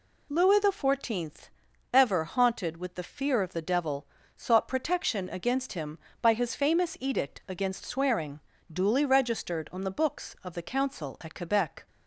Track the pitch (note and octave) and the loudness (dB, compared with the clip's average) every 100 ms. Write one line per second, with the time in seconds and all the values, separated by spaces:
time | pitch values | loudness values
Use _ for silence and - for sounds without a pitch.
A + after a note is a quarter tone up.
0 | _ _ _ D4 F#4 G4+ G4+ - C4+ C4+ | _ _ _ 2 4 6 4 2 0 0
1 | - G3+ D#3 - - _ _ _ _ C4 | -2 -4 -4 -10 -20 _ _ _ _ 2
2 | B3 F#3 D#3 B3 B3 A#3 F3 E3 F3+ - | 4 2 0 2 2 2 -6 -4 -8 -8
3 | E3+ - C#4 B3 F#3 E3 D#3+ F3+ E3 C#3+ | -10 -4 0 0 0 -4 0 0 0 -6
4 | - _ _ _ - A3+ - B3+ C4 F4 | -8 _ _ _ 4 4 4 -4 0 -2
5 | - G#3+ F#3 F#3 A#3 C4 - F#3 D3+ D#3 | 0 -4 -4 -2 0 -2 -2 -6 -6 -8
6 | - _ A3+ A3 A#3+ - C#4+ E4 F4 - | -16 _ 2 2 -2 0 2 2 0 -2
7 | C4+ G#3+ C#3 - - F3+ F#3+ F#3 - - | -2 -2 -4 -8 -10 -4 -4 -4 -8 -2
8 | C#4 G3+ D3+ D3 _ _ _ D#3 G3 B3+ | 0 0 -4 -8 _ _ _ 0 2 2
9 | C#4+ C4+ A#3+ A3+ - E3 D#3 F3+ F#3+ F#3+ | 4 4 4 -4 -2 -4 -4 -4 -4 0
10 | D#4 - - - F#3 E3+ - C4+ C#4 - | 0 0 -16 -12 -8 -8 -4 -2 -2 -4
11 | C#3+ - D#3+ - E3+ G#3 D#3+ - - _ | -10 -8 -12 -10 0 0 0 -6 -20 _